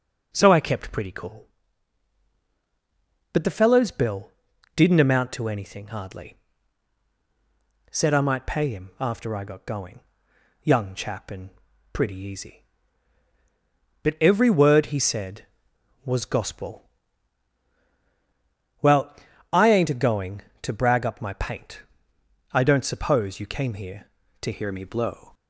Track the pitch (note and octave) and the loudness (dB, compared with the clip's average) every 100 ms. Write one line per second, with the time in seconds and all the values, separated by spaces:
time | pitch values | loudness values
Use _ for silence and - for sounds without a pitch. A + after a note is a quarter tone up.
0 | _ _ _ - G3+ E3+ - C3 - - | _ _ _ 4 6 6 2 -6 -4 -8
1 | F#2+ - F#2 A2 - _ _ _ _ _ | -8 -10 -14 -16 -20 _ _ _ _ _
2 | _ _ _ _ _ _ _ _ _ _ | _ _ _ _ _ _ _ _ _ _
3 | _ _ _ - F3 - A3+ B3 A#3+ - | _ _ _ -2 -2 0 4 4 2 -2
4 | A#2+ G2 G2+ _ _ _ _ - F3 F3 | -4 -4 -12 _ _ _ _ 2 6 6
5 | C3+ C3 B2 - A2+ G#2 F#2+ G#2 G2+ G#2+ | 6 4 0 -6 -6 -6 -10 -16 -12 -10
6 | F#2+ F2+ - _ _ _ _ _ _ _ | -10 -14 -16 _ _ _ _ _ _ _
7 | _ _ _ _ _ _ _ _ _ - | _ _ _ _ _ _ _ _ _ -2
8 | D#3 C#3+ C#3+ C3 - D#3 D3 G2+ F#2+ _ | 0 2 0 -2 -4 -4 -4 -6 -14 _
9 | B2+ A2+ A2+ G#2 G2+ F#2+ - G#2+ F#2 - | -6 -6 -6 -8 -8 -12 -8 -8 -10 -18
10 | _ _ _ _ _ _ - C3 G2 F#2+ | _ _ _ _ _ _ 0 0 0 -10
11 | - F#2 - G2 F#2+ _ _ _ _ - | -10 -10 -12 -14 -14 _ _ _ _ -4
12 | A2+ F#2+ G2 G2 - _ _ _ _ _ | -4 -4 -12 -12 -16 _ _ _ _ _
13 | _ _ _ _ _ _ _ _ _ _ | _ _ _ _ _ _ _ _ _ _
14 | D#3 D#3 E3 G3+ B3 D#3+ C#3+ D3+ D3+ C#3+ | -4 2 2 4 4 6 6 6 4 -4
15 | - A2+ F#2+ G2+ _ _ _ _ _ _ | -4 -4 -8 -12 _ _ _ _ _ _
16 | B2+ B2+ - B2 - - F#2 - _ _ | -4 -4 -2 -4 -4 -10 -12 -12 _ _
17 | _ _ _ _ _ _ _ _ _ _ | _ _ _ _ _ _ _ _ _ _
18 | _ _ _ _ _ _ _ _ C#3+ C#3+ | _ _ _ _ _ _ _ _ 2 4
19 | - - - _ _ F3 A3 G#3 D#3 B2+ | 0 -16 -20 _ _ 4 6 4 2 0
20 | B2 G#2 F#2 G2+ - _ - G#2+ B2 B2 | 0 0 -4 -10 -16 _ -10 0 2 2
21 | A#2 - G#2+ G2 - A2 - - - _ | -2 -6 -10 -8 -8 -8 -14 -20 -20 _
22 | _ _ _ _ _ C3 C3 C#3 - - | _ _ _ _ _ 0 4 2 0 -8
23 | - C#3 G2 - G2+ - C3+ G2+ F#2+ F#2+ | 0 0 0 -8 -10 -6 -6 -6 -12 -14
24 | - _ _ _ - G#2+ G#2 F#2+ F#2 A#2 | -18 _ _ _ -10 -6 -6 -6 -6 -2
25 | A2+ - - _ | -4 -4 -20 _